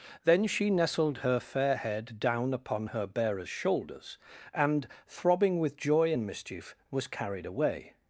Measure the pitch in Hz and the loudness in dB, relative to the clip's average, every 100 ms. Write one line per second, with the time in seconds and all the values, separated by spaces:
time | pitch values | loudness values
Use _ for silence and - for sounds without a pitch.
0 | - - - 180 214 - 208 185 165 - | -20 0 4 6 4 2 2 4 2 2
1 | 156 131 127 123 - 135 139 131 117 107 | 0 2 0 0 0 0 0 0 -2 -4
2 | 113 107 127 117 127 131 - 107 107 117 | -6 -2 0 2 0 -2 -2 -4 -2 -4
3 | 101 117 113 98 87 - 185 170 113 - | -2 0 0 -2 -6 -4 0 0 -2 -12
4 | - - - - - - 147 151 131 - | -16 -20 -20 -20 -10 0 2 2 -2 -16
5 | _ - 175 180 196 175 156 - 143 151 | _ 0 2 4 4 2 0 -2 2 4
6 | 165 139 104 90 - 90 - - _ 135 | 4 0 -2 -8 -10 -12 -12 -20 _ -6
7 | - - 107 98 85 101 147 80 - _ | -6 -6 -4 -4 -6 0 0 0 -10 _